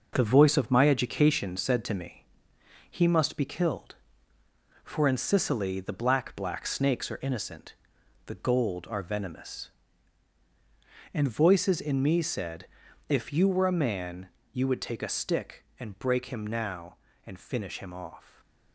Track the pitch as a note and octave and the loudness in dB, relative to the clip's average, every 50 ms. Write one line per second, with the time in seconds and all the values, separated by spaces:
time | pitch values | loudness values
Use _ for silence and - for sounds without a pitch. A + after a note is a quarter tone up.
0 | _ _ - - B2 G#2 A#2+ C#3 D3+ D3 - D3 A#2 - B2 B2 C#3 D3+ C#3 A#2+ | _ _ 0 0 2 6 8 8 8 8 6 0 2 4 4 6 6 6 4 2
1 | B2+ A#2+ - - D3 D3+ D3 - - F#2 F2+ F#2+ - - B2+ A#2+ - - G#2+ F#2 | 0 -4 2 4 4 4 4 2 -4 -6 -6 -6 0 0 0 0 0 -2 -4 -4
2 | E2+ F2 - - _ _ _ _ _ _ _ _ _ _ - - - - - - | -4 -8 -14 -20 _ _ _ _ _ _ _ _ _ _ -20 -20 -20 -20 -2 0
3 | E3+ E3+ E3+ E3 D3 - - - C#3 - - - F3+ E3 A2 - - _ - _ | 2 4 4 4 2 0 -2 -4 -4 -4 0 0 0 0 0 -2 -8 _ -20 _
4 | _ _ _ _ _ _ _ _ _ _ _ _ _ _ _ - _ - - - | _ _ _ _ _ _ _ _ _ _ _ _ _ _ _ -20 _ -8 0 2
5 | D3+ C#3 C3 A#2+ - - G3 F#3+ - - D3 A2 G2+ F#2+ F#2+ F#2+ F#2+ - G2 - | 2 2 2 0 0 2 2 2 2 0 -2 0 0 -2 -2 -4 -4 -6 -6 -2
6 | A#2 B2 C3 C3 - - - - F#2+ F2+ E2+ - - - - - C3+ C#3 B2+ - | 0 2 2 0 -2 -8 -10 -6 -6 -6 -6 -6 -8 -8 -4 0 0 0 0 0
7 | - - A2+ - - C3+ C3 G#2+ - - F2+ D#2+ - - - _ _ _ _ _ | -4 -8 -8 -6 -4 -4 -4 -4 -4 -8 -12 -14 -16 -20 -20 _ _ _ _ _
8 | _ _ _ _ _ - G#2+ F#2 - - B2 B2+ A#2+ G#2 F2+ F2+ E2+ - A2+ G2+ | _ _ _ _ _ -12 -10 -4 0 2 2 2 2 0 -2 -4 -6 -4 -6 -6
9 | F#2 F2 G#2 G#2 G2+ F2+ D#2 - - - - - - - _ _ _ _ _ _ | -2 -2 -4 -2 -2 -4 -8 -10 -14 -14 -14 -14 -16 -18 _ _ _ _ _ _
10 | _ _ _ _ _ _ _ _ _ _ _ _ _ _ _ _ _ _ - - | _ _ _ _ _ _ _ _ _ _ _ _ _ _ _ _ _ _ -20 -20
11 | - - - E3 C#3+ C3 A2 - D3+ F3 G3 F3+ - G3+ F3 D#3 - D3+ C3+ C3+ | -20 -6 -2 0 0 0 4 4 6 6 6 6 4 0 0 0 -2 -2 0 2
12 | C3+ D3 E3 F3 D#3+ - - G#2 F2+ E2+ E2 E2 - - - - - - - _ | 2 2 2 2 0 -2 -4 -4 -4 -6 -6 -10 -14 -18 -20 -20 -20 -20 -20 _
13 | _ _ D3+ B2+ - - C#3+ D#3 F#3 G3 F#3 F#3 F#3 F#3 F#3 F3 D3+ A#2 G#2 F#2 | _ _ 0 0 0 -2 2 2 2 4 4 2 0 2 2 0 0 0 0 -2
14 | F2+ F2+ F2 F2+ F#2 - _ _ _ _ _ B2+ C3 C3 C3 - - - A#2+ - | -6 -6 -8 -10 -12 -16 _ _ _ _ _ -2 0 0 0 -2 -2 -8 -6 -6
15 | A2 G2 - - - - F3 C3+ G#2 - - - _ _ _ _ B2 G#2+ G2 _ | -4 -6 -6 -6 -2 -2 -2 -2 -4 -8 -18 -20 _ _ _ _ -10 -10 -10 _
16 | - C3 B2+ B2+ B2 - B2 A2 G#2+ G#2+ A2+ A2+ A2+ G2+ F#2 F2 E2+ E2 - _ | 0 0 0 0 0 -4 -8 -6 -4 -4 -4 -4 -4 -4 -6 -8 -10 -16 -18 _
17 | _ _ _ _ _ - G2 - - - - A#2 G2+ F2 - - F#2+ F#2 F2 F2+ | _ _ _ _ _ -14 -14 -14 -10 -6 -4 -4 -4 -6 -8 -10 -10 -10 -8 -8
18 | F2+ E2 - - - - _ - _ _ _ _ _ _ | -10 -10 -12 -16 -20 -20 _ -20 _ _ _ _ _ _